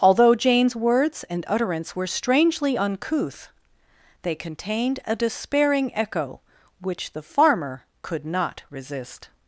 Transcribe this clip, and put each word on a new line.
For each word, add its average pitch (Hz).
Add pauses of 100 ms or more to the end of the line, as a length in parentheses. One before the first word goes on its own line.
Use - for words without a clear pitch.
Although 202
Jane's 247
words 240
and 175
utterance 185
were 185
strangely 285
uncouth, 202 (720)
they 160
contained 214
a 214
despairing 277
echo 160 (400)
which 185
the 156
farmer 170 (160)
could 151
not 165
resist. 135 (180)